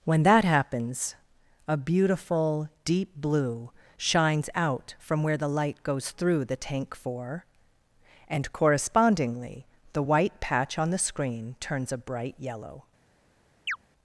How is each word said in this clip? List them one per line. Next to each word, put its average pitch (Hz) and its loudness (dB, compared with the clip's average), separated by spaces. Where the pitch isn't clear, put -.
When 160 4
that 208 8
happens 131 0
a 156 0
beautiful 160 0
deep 180 0
blue 139 -2
shines 156 2
out 151 -2
from 151 -2
where 151 0
the 151 -2
light 147 -2
goes 135 -4
through 170 0
the 131 -4
tank; - -8
four 123 -10
and 143 -4
correspondingly 147 2
the 147 0
white 151 2
patch 135 -2
on 160 0
the 185 -2
screen 120 -6
turns 131 -4
a 131 -4
bright 120 -8
yellow. 120 -12